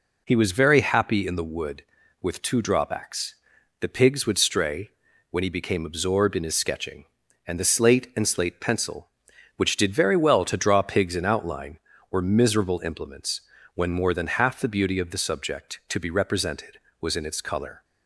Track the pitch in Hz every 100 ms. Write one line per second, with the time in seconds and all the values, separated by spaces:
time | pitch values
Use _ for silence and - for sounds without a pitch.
0 | _ _ - 120 107 95 139 147 - 117
1 | - 107 92 90 80 80 76 69 _ _
2 | _ _ 92 - - 123 98 87 71 -
3 | - - - _ _ _ _ _ 90 -
4 | 127 139 - 95 - 98 76 76 104 _
5 | _ _ _ 87 92 87 - 92 80 80
6 | 92 95 101 92 80 - - 69 - 71
7 | - _ _ _ - 85 92 - 117 127
8 | - - 104 - 90 _ - 113 - 73
9 | _ _ _ - - - 98 - 101 110
10 | 190 190 156 113 87 92 101 101 - 104
11 | 92 87 92 110 85 71 71 80 _ -
12 | _ 92 90 107 120 107 92 90 82 80
13 | 73 69 - - _ _ - - 87 87
14 | 92 87 85 - 127 - 127 101 95 92
15 | 87 95 - 76 - 71 _ - _ 98
16 | 85 90 92 98 85 71 - - _ _
17 | 82 85 78 - - 73 69 - _ _